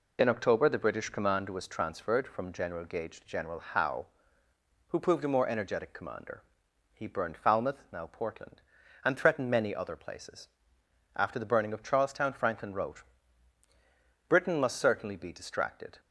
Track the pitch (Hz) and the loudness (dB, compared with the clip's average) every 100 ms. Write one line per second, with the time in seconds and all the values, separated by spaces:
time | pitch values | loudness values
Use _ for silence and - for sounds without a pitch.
0 | _ - 123 113 - 113 147 113 110 107 | _ 2 2 4 4 6 4 4 0 0
1 | - - 101 98 98 92 - - 82 80 | -6 -2 0 0 -2 -8 -8 -4 -4 -4
2 | - 123 - - 90 82 87 85 85 - | -2 -2 -2 -10 -10 -6 -6 -6 -6 -6
3 | 80 - - 95 80 82 - 107 78 62 | -6 -14 -8 -6 -6 -8 -2 0 0 -2
4 | - _ _ _ _ _ _ _ _ 170 | -10 _ _ _ _ _ _ _ _ -2
5 | - 160 143 135 - 110 95 90 82 - | 2 2 2 2 2 0 -2 -6 -6 -12
6 | 80 50 - - _ _ _ _ _ _ | -12 -12 -12 -14 _ _ _ _ _ _
7 | 107 - 87 82 113 110 127 - _ 90 | -8 -4 -4 0 4 4 2 -6 _ -12
8 | 82 - 110 - - - _ _ - - | -12 -8 -8 -8 -20 -20 _ _ -20 -4
9 | 131 135 165 151 127 120 104 90 90 82 | -2 4 4 4 2 2 2 -4 -6 -8
10 | - 50 - - - _ _ _ _ _ | -12 -12 -14 -18 -20 _ _ _ _ _
11 | _ - 98 123 104 113 107 107 - 135 | _ -2 -2 -2 2 2 2 -6 0 2
12 | 139 - 139 - 117 110 104 98 76 - | 2 0 -2 0 0 0 -6 -4 -4 -6
13 | - _ _ _ _ _ _ _ _ _ | -20 _ _ _ _ _ _ _ _ _
14 | _ _ _ 180 180 160 127 - 135 107 | _ _ _ 4 4 0 0 2 2 2
15 | 104 98 90 - - - 58 - - - | -4 -8 -10 -12 -8 -4 -4 -6 -18 -18
16 | _ | _